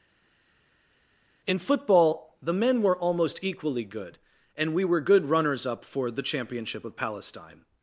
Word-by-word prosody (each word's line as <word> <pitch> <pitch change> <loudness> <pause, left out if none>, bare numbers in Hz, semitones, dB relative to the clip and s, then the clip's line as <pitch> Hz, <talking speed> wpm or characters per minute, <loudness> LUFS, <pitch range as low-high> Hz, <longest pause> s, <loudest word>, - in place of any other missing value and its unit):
In 185 0 +1
football 175 - +3
the 170 - -2
men 240 +5 +3
were 185 -3 +3
almost 175 -2 0
equally 155 -10 -3
good, 110 +1 -12 0.4
and 155 +1 -1
we 185 +3 +1
were 175 -2 +2
good 195 +3 +5
runners 150 -3 +1
up 120 -2 -5
for 130 -3 -4
the 140 +4 -5
Championship 120 -5 -4
of - - -12
Palestine. - - -7
160 Hz, 145 wpm, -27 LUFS, 140-185 Hz, 0.4 s, good